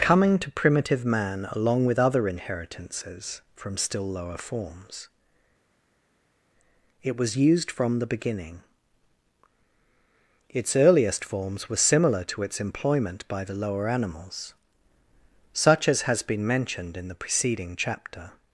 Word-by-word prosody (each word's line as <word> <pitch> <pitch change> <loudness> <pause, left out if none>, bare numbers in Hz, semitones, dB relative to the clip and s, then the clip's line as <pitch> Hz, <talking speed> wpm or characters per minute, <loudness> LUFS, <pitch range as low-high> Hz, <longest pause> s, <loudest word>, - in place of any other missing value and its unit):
Coming 190 +4 +6
to 140 - -6
primitive 145 -3 +2
man 100 -4 -1
along 120 +4 +1
with 125 0 +2
other 125 -3 +3
inheritances 90 -2 -8
from 100 -1 -10
still 95 +2 -2
lower 85 -2 -8
forms, 95 - -10 1.9
it 130 -2 -3
was 120 0 -2
used 160 +4 +4
from 120 -2 -1
the 120 - -2
beginning. 105 -8 -6 1.9
Its - - -2
earliest 150 +5 +6
forms 100 -1 -7
were 110 - -5
similar 150 - +5
to 105 +3 -5
its 100 0 -5
employment 105 -1 -2
by 95 -1 -5
the 100 - -9
lower 100 0 -3
animals, 95 -7 -5 1.0
such 155 +1 +5
as 145 -3 +4
has 120 -4 0
been 105 -1 -3
mentioned 110 -8 -2
in 90 0 -10
the 90 - -11
preceding 95 -3 -1
chapter. - - -6
110 Hz, 125 wpm, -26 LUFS, 95-130 Hz, 1.9 s, Coming